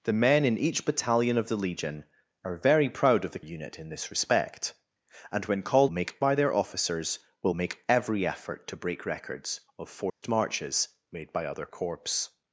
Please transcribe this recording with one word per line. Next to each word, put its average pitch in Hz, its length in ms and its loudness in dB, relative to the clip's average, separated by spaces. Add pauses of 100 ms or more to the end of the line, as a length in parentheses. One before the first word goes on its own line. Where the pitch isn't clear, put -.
The 113 100 0
men 131 320 4
in 117 120 4
each - 260 0
battalion 120 540 2
of 113 100 2
the 113 80 0
Legion 80 500 -4 (380)
are 92 120 -4
very 143 340 4
proud 117 340 4
of 87 100 -6
the - 120 -10
unit 78 380 -10
in 80 120 -12
this 78 200 -8
respect, - 640 -2 (580)
and 104 140 -4
when 98 160 0
called 131 300 4
make 87 300 -4
by 139 160 2
their 143 200 2
officers - 640 -2 (240)
will 90 120 2
make 87 360 -4
every 110 360 2
effort - 440 -6
to - 80 -10
break 87 280 -6
records - 580 -8 (180)
of 85 100 -10
forced - 380 -8
marches 101 640 -2 (220)
made 80 200 -12
by 85 120 -4
other 73 220 -6
corps. - 640 -6 (220)